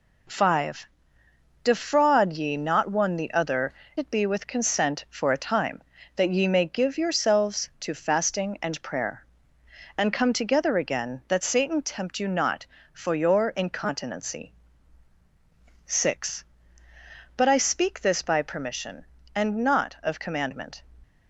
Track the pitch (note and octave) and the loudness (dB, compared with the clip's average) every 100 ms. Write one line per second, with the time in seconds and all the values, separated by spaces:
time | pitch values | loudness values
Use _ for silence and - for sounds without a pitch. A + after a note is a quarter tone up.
0 | _ _ - - G3 D#3+ D3 - - _ | _ _ -16 2 4 4 0 -8 -18 _
1 | _ _ _ _ _ _ A#3 A#3 - D4 | _ _ _ _ _ _ 0 0 2 4
2 | D4 C4+ F#3+ D#3 D3+ C#3+ D3+ F3 G#3 G3+ | 6 6 4 0 -2 -2 2 2 2 0
3 | G3+ E3+ D#3+ E3 D3+ C3 C3+ - - - | 0 0 0 0 0 0 -2 -6 -10 -8
4 | C#4 A3 G3+ G3+ - A#3+ A#3 - D3+ D3 | -2 -2 0 -2 -2 -4 -2 2 0 0
5 | - - C#3+ C3+ - A3 C#3 - _ - | -10 -2 0 0 0 0 0 -6 _ -20
6 | - - F#3 F#3 F#3+ F#3 E3+ - C4+ C#4 | -12 0 2 2 4 4 2 0 0 0
7 | E4+ - A3 G#3 G#3 G#3 - _ - D3+ | -2 0 2 4 2 -4 -8 _ -8 -6
8 | - D#3 E3 - G3 G3+ E3 D#3 - C3+ | 0 0 0 -4 -6 -4 -6 -6 -6 -2
9 | A2 - _ _ _ _ _ - - - | -2 -6 _ _ _ _ _ -20 -10 0
10 | G#3 - B3 A#3 G#3+ C#4 D#4 G3+ D#3 C3 | 0 2 0 0 2 2 2 0 0 -4
11 | A#2+ C3 _ F#3 - B3 C#4 D#4 - - | -4 -8 _ -2 2 0 2 -2 -2 -8
12 | F#3 - G3 F3+ C#3 D#2 - - - - | -8 -4 -2 0 0 -2 -10 -20 -20 -8
13 | - D#3+ E3 G3 A3 G3+ F#3 - D#3 C#3+ | -2 2 4 4 2 -2 -4 -4 -6 -6
14 | B2+ F2 - - - _ _ _ _ - | -8 -8 -10 -12 -14 _ _ _ _ -20
15 | _ _ _ _ _ _ _ - - - | _ _ _ _ _ _ _ -20 -6 -2
16 | E3 - - - - _ _ - - - | 0 -2 -10 -12 -16 _ _ -20 -20 -20
17 | - - - - B3+ C4+ - - F#4 - | -20 -20 -16 0 4 4 2 0 -2 0
18 | G3+ F3 - D#3 C#3+ D#3+ C3 - A#2 E2+ | -2 0 0 0 0 -8 -8 -8 -10 -14
19 | - - - G#3 G#3+ G#3+ B3 C4+ - - | -20 -20 -8 -2 -2 0 2 2 0 -4
20 | D#3 D#3 - D3+ C#3 C3+ F2 - - - | -6 -6 -6 -4 -4 -6 -14 -16 -20 -20
21 | - _ | -20 _